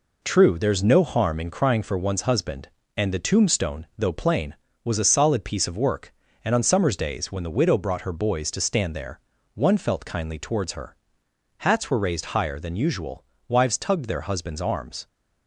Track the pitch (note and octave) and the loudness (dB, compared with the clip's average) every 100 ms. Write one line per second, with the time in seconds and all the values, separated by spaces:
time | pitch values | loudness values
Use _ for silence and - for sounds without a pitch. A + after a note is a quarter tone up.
0 | _ _ - F3+ F3+ E2+ G#2 F#2+ G2+ D#3 | _ _ 0 6 6 6 2 2 6 6
1 | D#3+ B2 F#2 D#2 E2+ - C3+ A2+ - F#2+ | 4 2 0 0 -6 0 0 0 0 -2
2 | F#2+ G2 - A#2+ - C#2 - _ _ - | 0 0 0 0 -2 -10 -14 _ _ -4
3 | G2+ F2+ - G#3+ G3 - D#2+ D2 - - | -2 -2 2 4 4 2 -2 -4 -12 -2
4 | G#2 D#2+ E3 D3+ D2 - _ _ A#2+ G#2+ | -2 0 0 0 -4 -10 _ _ -4 0
5 | G2+ - D3+ C3 - G2+ - F2 C3 D2 | 2 4 4 2 -2 -4 -4 -2 -2 -2
6 | - _ _ _ A2 A#2+ A2+ G3 E3 G2+ | -10 _ _ _ 0 0 2 2 2 0
7 | D2+ C2+ - F#2+ E2+ E2+ E3+ A#2 F#2+ F2+ | -4 -6 -6 -6 -4 0 2 2 0 -4
8 | F#2 E2+ G#2+ E2 D2+ F#2+ - A#2 F2+ D2+ | -6 -2 -2 -2 -4 -6 -2 -2 -2 -4
9 | C2 - _ _ _ - C#3+ G#3 - F#2+ | -10 -14 _ _ _ 0 2 2 0 -4
10 | - F2 D#2+ D#2+ - A2+ F2+ - B1+ _ | -4 -6 -4 -8 -4 -4 -4 -8 -14 _
11 | _ _ _ _ _ _ - A3 - A#2+ | _ _ _ _ _ _ 0 0 0 0
12 | G2 E2 - A2+ E2 C#2+ E2+ F2 D#3 F#2+ | 0 -2 -2 -2 -2 -4 -6 -2 -2 -2
13 | D2 C2 _ _ _ A#2+ B2+ - - F#3+ | -8 -10 _ _ _ 2 2 0 -2 -2
14 | A2+ D#2 D2 F#2+ D#2+ D#2+ F#2 F2+ B1 - | -2 -6 -2 -4 -4 -4 -2 -4 -6 -14
15 | - _ _ _ | -16 _ _ _